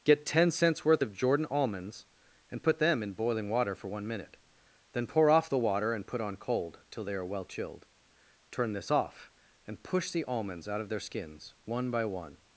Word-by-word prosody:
Get 150 0 +6
ten 165 +3 +6
cents' 165 0 +3
worth 160 +1 +6
of 105 - 0
Jordan 135 +8 +2
almonds, 105 -9 -2 0.4
and - - -8
put 160 - +3
them 155 -7 +4
in 100 -2 -5
boiling 110 0 -1
water 115 -3 +1
for 95 - -10
one 105 +1 -6
minute; 110 -7 -7 0.5
then 120 -1 -2
pour 155 -1 +6
off 160 +1 +6
the 135 - +2
water 105 -1 +2
and 105 -4 -4
put 125 -2 -4
on 100 -2 -4
cold, 85 -3 -3
till 110 - -7
they 100 0 -5
are 95 -2 -3
well 95 -1 -5
chilled. - - -9 0.6
Turn 115 -4 -1
this 100 - -6
off, - - 0 0.3
and - - -11
push 185 -1 -1
the 165 -2 -1
almonds 105 -8 -5
out 105 +1 -2
of 105 - -10
their 110 -2 -2
skins, 75 -3 -9
one 125 +2 -2
by 115 -2 0
one. 90 -8 -7
110 Hz, 210 wpm, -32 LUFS, 100-145 Hz, 0.6 s, Get